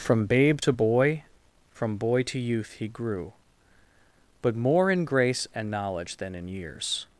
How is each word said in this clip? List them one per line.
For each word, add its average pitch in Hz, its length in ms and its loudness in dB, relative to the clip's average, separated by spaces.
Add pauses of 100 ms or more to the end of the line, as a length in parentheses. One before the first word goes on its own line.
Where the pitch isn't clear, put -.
From 113 240 2
babe 139 360 4
to 147 120 2
boy, 127 540 2 (500)
from 110 240 -4
boy 117 280 2
to - 120 -6
youth 120 400 -2
he 113 100 -6
grew, 107 440 -6 (1120)
But 120 120 2
more 156 360 4
in 180 160 0
grace 127 500 0
and 107 140 -6
knowledge 98 480 -4
than 95 180 -8
in 87 140 -10
years. 87 560 -8 (140)